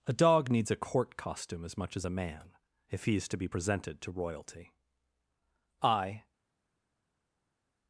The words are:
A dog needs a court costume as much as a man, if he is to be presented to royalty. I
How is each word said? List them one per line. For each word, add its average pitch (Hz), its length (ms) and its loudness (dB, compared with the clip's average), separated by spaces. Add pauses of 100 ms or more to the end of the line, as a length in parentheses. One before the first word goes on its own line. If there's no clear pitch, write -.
A 131 60 0
dog 160 360 6
needs 113 220 2
a 104 40 4
court - 400 -2
costume - 480 -8
as - 140 -8
much 90 180 -4
as 92 120 -2
a 90 40 -2
man, 90 420 -6 (380)
if - 140 -6
he 110 140 2
is 92 100 -2
to 101 100 -4
be 90 120 -2
presented 87 560 -2
to - 80 -8
royalty. 85 640 -8 (1040)
I 107 460 2 (1600)